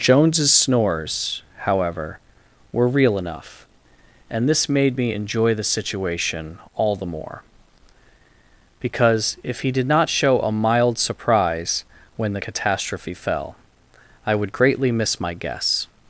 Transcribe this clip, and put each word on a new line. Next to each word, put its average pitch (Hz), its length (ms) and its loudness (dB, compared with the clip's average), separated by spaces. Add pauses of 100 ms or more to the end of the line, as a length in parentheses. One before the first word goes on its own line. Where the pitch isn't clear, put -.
Jones's 151 500 4
snores, 95 880 0 (240)
however, 85 520 -2 (560)
were 120 160 2
real 127 300 2
enough, 85 400 -10 (720)
and 120 180 0
this 151 180 0
made 139 300 2
me 123 160 -2
enjoy 110 420 0
the 107 80 -2
situation 85 880 -4 (260)
all 107 180 0
the 98 100 -8
more; - 380 -8 (1400)
because 117 640 0
if - 160 -6
he 131 120 -2
did 127 180 -2
not 156 180 2
show 131 320 2
a 110 140 0
mild 117 440 2
surprise 87 880 0 (320)
when 110 160 -2
the 101 80 -4
catastrophe 98 760 -4
fell, 78 420 -4 (720)
I 107 80 2
would 104 160 -2
greatly 127 400 2
miss 113 300 0
my 87 120 -4
guess. - 540 -4 (220)